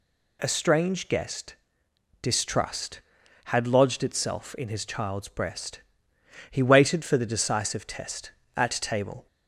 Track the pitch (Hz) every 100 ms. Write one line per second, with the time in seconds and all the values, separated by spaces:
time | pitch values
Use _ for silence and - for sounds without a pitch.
0 | _ _ _ _ 127 - - 156 175 185
1 | - 104 - - - - _ _ _ _
2 | _ _ - - - - - - - -
3 | _ _ _ _ - 123 120 127 135 -
4 | 131 - - 90 - - 117 107 - -
5 | 101 98 - - 90 - - - _ _
6 | _ _ _ - - - 127 135 139 170
7 | - 139 113 110 - 110 101 107 - -
8 | - - - _ _ - 123 - - 107
9 | 98 123 _ _